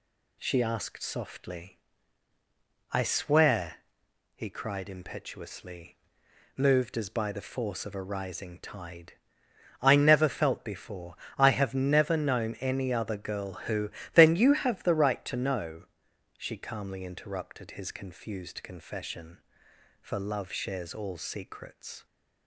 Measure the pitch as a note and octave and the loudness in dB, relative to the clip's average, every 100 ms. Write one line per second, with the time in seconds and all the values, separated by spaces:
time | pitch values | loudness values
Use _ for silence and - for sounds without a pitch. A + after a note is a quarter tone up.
0 | _ _ _ _ - C3 A2+ A2 - - | _ _ _ _ 0 0 2 -2 -4 -10
1 | - - G#2+ - - F2 F#2 _ _ _ | -8 -6 -8 -10 -10 -8 -10 _ _ _
2 | _ _ _ _ _ _ _ _ _ B2+ | _ _ _ _ _ _ _ _ _ -2
3 | B2 - - D3+ D3+ A2 E2+ - _ _ | -2 -4 2 4 6 4 -2 -10 _ _
4 | _ _ _ _ G#2+ - A2 G2 F#2+ F#2 | _ _ _ _ -8 -6 -6 -6 -6 -10
5 | F2 G#2+ - - F2 - F#2 F2 E2+ _ | -10 -10 -10 -12 -12 -12 -12 -14 -14 _
6 | _ _ _ _ _ - C#3 C3 A#2+ A#2 | _ _ _ _ _ 0 4 4 2 -4
7 | G2+ A#2 G#2+ G2+ - - A2 F#2+ G2+ G2 | -4 -2 -2 -4 -8 -4 -4 -4 -8 -8
8 | F#2+ G2 F#2+ F2+ F2+ F2+ - G#2 F2 F2 | -6 -6 -6 -8 -12 -12 -12 -10 -10 -12
9 | F2 _ _ _ _ _ - - C3 C#3+ | -16 _ _ _ _ _ -20 4 8 8
10 | D3 D3+ D3+ - D3 A2+ A2+ F#2+ - F#2+ | 8 8 6 4 2 2 -6 -10 -8 -8
11 | F2 - - - C3+ G#2+ C3 C3 C3+ D3+ | -8 -12 -14 4 6 6 2 2 4 4
12 | D3 D#3+ D3 B2+ A2+ A2+ C3 C3 C3 A#2+ | 4 2 2 0 0 -2 -2 0 0 0
13 | A2+ G#2+ G#2 G#2 G2 G2 - G#2+ G#2+ - | 0 -4 -2 -2 -2 -6 -2 -2 -2 -6
14 | - - D#3+ E3+ B3+ C#4+ C4 G#3 - D#3 | 4 8 8 8 4 4 0 0 0 4
15 | C#3+ A#2 - B2 C3 B2 E2 D#2+ - _ | 4 2 -4 -2 0 0 -2 -8 -18 _
16 | _ _ _ _ - A2 - A2 G2 F#2+ | _ _ _ _ -10 -8 -6 -6 -6 -6
17 | F#2 F2+ G#2 F#2+ - - F#2 - F#2 - | -6 -8 -6 -6 -6 -14 -12 -10 -10 -8
18 | F#2+ - - F#2+ F2 - - F2+ - G2 | -12 -10 -8 -8 -8 -12 -12 -14 -10 -10
19 | - F2+ E2 E2+ _ _ _ _ _ _ | -8 -10 -12 -18 _ _ _ _ _ _
20 | - G#2 G2+ G#2 F#2 - - F#2+ E2+ - | -6 -4 -2 -4 -4 -8 -6 -6 -6 -6
21 | G2+ F2 - - - - - _ - - | -6 -6 -8 -10 -10 -12 -14 _ -16 -16
22 | _ _ _ _ | _ _ _ _